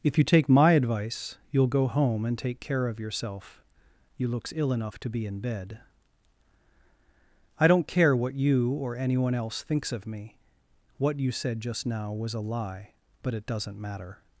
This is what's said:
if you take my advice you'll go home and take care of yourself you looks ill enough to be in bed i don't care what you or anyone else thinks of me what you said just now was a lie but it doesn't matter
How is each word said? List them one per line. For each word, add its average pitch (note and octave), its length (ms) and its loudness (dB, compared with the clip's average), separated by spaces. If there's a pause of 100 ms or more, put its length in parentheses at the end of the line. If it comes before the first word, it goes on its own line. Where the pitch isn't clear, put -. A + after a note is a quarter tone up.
if D3+ 140 2
you D#3 60 6
take D#3+ 260 4
my C#3+ 220 8
advice A#2 680 0 (140)
you'll C3+ 160 4
go C3+ 200 2
home A#2+ 380 0
and A#2+ 100 0
take A#2+ 240 -6
care C3 280 -2
of A2+ 120 -6
yourself G#2+ 600 -10 (560)
you B2 100 -2
looks A#2 280 -4
ill D3 180 0
enough A2 260 -4
to B2 120 -6
be A2 160 -4
in G2 140 -6
bed G#2+ 360 -8 (1800)
i D#3 80 6
don't F3 200 6
care D#3+ 280 4
what B2 180 -2
you C3+ 380 2
or C3+ 240 -4
anyone B2+ 400 0
else A2+ 260 -4
thinks - 300 -4
of G#2+ 160 -8
me G#2+ 300 -12 (600)
what C#3+ 220 0
you C3 120 0
said A#2 280 -4
just A2+ 260 -6
now G#2+ 260 -4
was A2 220 -6
a A2+ 60 -4
lie G#2 500 -6 (320)
but B2 140 -2
it G#2 100 -8
doesn't G#2 340 -6
matter G2+ 420 -10 (180)